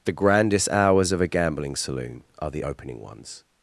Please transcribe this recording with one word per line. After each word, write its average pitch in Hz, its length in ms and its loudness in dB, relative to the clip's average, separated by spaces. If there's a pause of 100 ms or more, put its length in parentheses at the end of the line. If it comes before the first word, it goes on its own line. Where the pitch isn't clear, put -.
The - 60 2
grandest 101 580 4
hours 95 420 4
of 90 100 0
a 90 60 2
gambling 73 480 -2
saloon 64 480 -8 (160)
are 76 100 -6
the 73 140 -8
opening 67 400 -10
ones. 53 420 -18 (200)